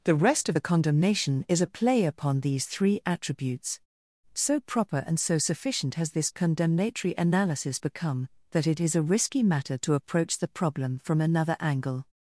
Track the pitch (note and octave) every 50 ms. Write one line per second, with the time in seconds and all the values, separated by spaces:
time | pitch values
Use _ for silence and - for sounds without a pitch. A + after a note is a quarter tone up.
0 | _ - D#3+ D3 E3+ A#3+ D4+ - - - E3 E3 - - F3 E3 D3+ D#3 D3 D3+
1 | E3+ G3+ G#3+ - - D3 C#3 C3 - - F3+ D#3+ F3 - - - A3 B3 C4 A#3+
2 | F#3+ D3+ - - - C#3+ C3+ C3+ C3 C#3+ C#3 C3+ - - - - G3 G3 G3+ -
3 | _ - F3 - - - C#3+ - C3+ B2+ B2 - - - - - _ _ _ _
4 | _ _ _ _ _ - - - - - C#4+ D4 _ - - A#3+ G#3 _ - C#3
5 | - - D#3+ D#3 - - E3+ D#3 - - D#3+ - - - B3+ - - C3+ - E3
6 | E3 D#3 - D#3+ D3 - _ - F3+ E3 D#3+ D3 E3+ E3 E3 E3+ G3 A#3 A#3 -
7 | - F3+ - - E3+ E3+ F3 F#3 G3+ F3+ D3 - - C#3 B2+ - - D3 _ -
8 | E3+ D#3 C3+ B2+ C3 - _ - _ _ - E3+ C#3+ D#3+ D#3 D#3+ F3 D#3+ D#3 E3+
9 | D#3 D3+ F#3+ A#3 - - - C4+ A#3 G3 E3 C#3+ - - C3+ B2+ - - D3 C#3+
10 | _ - - E3+ E3 - - - - - _ - F#3 D#3 D3 - C3 C3 C3 C3
11 | _ - D#3+ D#3 D#3 D#3+ E3 E3 D#3+ D#3+ D#3+ - F3 D#3 C#3+ C3 B2+ C3+ B2+ C3
12 | C3+ _ _ _ _